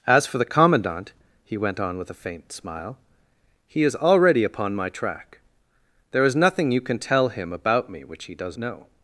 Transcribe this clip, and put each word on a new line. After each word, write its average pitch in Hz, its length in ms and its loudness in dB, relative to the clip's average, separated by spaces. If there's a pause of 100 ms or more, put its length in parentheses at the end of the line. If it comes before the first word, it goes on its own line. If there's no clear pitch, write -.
As 131 180 4
for - 140 -8
the 120 60 2
Commandant," 101 680 2 (300)
he - 140 -8
went 101 220 -2
on 92 180 -4
with 90 120 -10
a - 60 -14
faint 85 360 -12
smile, 85 460 -12 (680)
"he - 160 -2
is 139 120 2
already 175 480 4
upon 101 320 -4
my 95 140 -4
track. - 500 -10 (720)
There 135 140 2
is 131 100 2
nothing 170 360 2
you 123 100 2
can 123 180 -4
tell 131 300 0
him 90 240 -8
about 113 360 0
me 78 140 -14
which 80 220 -16
he 90 100 -14
does 90 220 -8
know. 117 300 -10 (160)